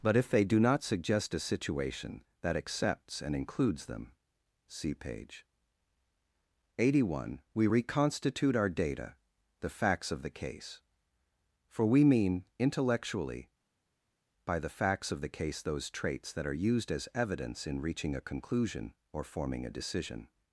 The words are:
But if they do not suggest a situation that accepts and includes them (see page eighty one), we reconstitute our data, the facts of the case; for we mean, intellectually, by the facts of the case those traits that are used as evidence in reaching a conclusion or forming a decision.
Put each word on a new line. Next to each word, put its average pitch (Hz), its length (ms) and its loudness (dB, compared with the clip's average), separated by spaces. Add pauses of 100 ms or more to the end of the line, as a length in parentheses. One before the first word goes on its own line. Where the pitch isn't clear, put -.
But 107 140 6
if 127 120 4
they 107 140 6
do 110 160 6
not 123 240 6
suggest 104 500 0
a 82 60 -2
situation 69 840 -4 (180)
that 82 160 0
accepts - 640 -4
and - 140 -2
includes 135 500 -2
them 55 280 -10 (540)
(see - 280 -4
page 57 500 -12 (1300)
eighty 123 340 4
one), 64 300 -6 (100)
we 110 140 4
reconstitute 135 920 2
our 104 140 4
data, 71 480 -2 (420)
the 85 100 -6
facts - 440 0
of 67 100 -6
the 73 80 -6
case; - 520 -10 (840)
for - 180 -2
we 135 200 6
mean, 98 400 6 (160)
intellectually, 117 880 -2 (960)
by 85 160 0
the 76 80 -4
facts 98 440 0
of 71 100 -4
the 73 80 -6
case 78 320 -6
those 73 320 -4
traits - 400 -6
that 71 160 -6
are 73 180 -2
used 117 240 0
as 71 240 -4
evidence 80 540 -4
in 69 120 -4
reaching 78 360 -4
a 65 100 -8
conclusion 71 680 -4 (180)
or 76 100 -4
forming 65 420 -4
a 58 60 -6
decision. 60 580 -8 (240)